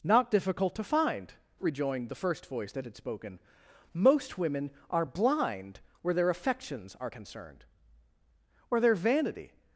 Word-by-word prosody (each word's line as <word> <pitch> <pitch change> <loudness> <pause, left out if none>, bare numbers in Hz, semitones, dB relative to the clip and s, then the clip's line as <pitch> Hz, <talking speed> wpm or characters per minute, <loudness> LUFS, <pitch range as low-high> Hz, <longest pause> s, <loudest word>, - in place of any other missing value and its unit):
"Not 240 +4 +5
difficult 190 -2 +1
to 220 - -3
find!" 310 +7 0 0.3
rejoined 135 -5 -2
the - - -7
first 180 -4 -2
voice 115 -7 -6
that 135 +1 -6
had 120 - -12
spoken, 105 -4 -9 0.5
"Most 265 - +5
women 145 -5 -2 0.2
are 165 -1 +2
blind 135 - 0 0.2
where 180 +1 +1
their 175 0 +3
affections 175 - -3
are - - -5
concerned." - - -13 1.1
"Or 235 -1 +3
their 235 -2 +7
vanity!" 240 - 0
175 Hz, 140 wpm, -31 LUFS, -, 1.1 s, their